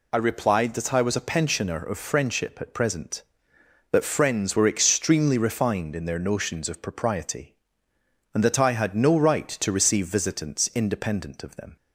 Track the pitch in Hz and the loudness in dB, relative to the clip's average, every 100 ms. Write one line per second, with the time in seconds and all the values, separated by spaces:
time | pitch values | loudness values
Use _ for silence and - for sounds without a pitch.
0 | _ 117 113 113 110 104 120 113 - 131 | _ 0 0 2 4 4 2 -4 0 0
1 | 123 117 - 165 156 - 98 80 - - | 2 -2 -2 0 0 0 -2 -4 -6 -8
2 | - 151 131 - - - - - 117 82 | 0 0 0 -2 -6 -8 -12 -2 -2 -2
3 | - - _ _ _ _ _ _ _ 101 | -10 -14 _ _ _ _ _ _ _ 0
4 | - - 143 113 98 - 107 - - - | 0 0 2 2 0 2 2 4 0 2
5 | - 160 151 127 110 - 127 98 78 82 | 2 4 4 2 0 0 -2 0 -4 -6
6 | 85 85 92 104 - 82 76 82 - - | -4 -2 -2 -2 -4 -6 -8 -8 -10 -2
7 | 117 95 - - 71 _ _ _ _ _ | -2 -2 -6 -10 -12 _ _ _ _ _
8 | _ _ _ 107 113 123 131 117 104 101 | _ _ _ 2 2 4 2 2 -2 2
9 | 135 165 156 135 - - - 95 - 107 | 4 4 4 2 -4 -4 -2 2 2 2
10 | 85 104 95 - 76 - - 120 107 - | 0 0 -2 -6 -8 -4 -2 -2 -2 -2
11 | - 104 73 67 - - - - _ | -4 -4 -6 -14 -16 -16 -18 -20 _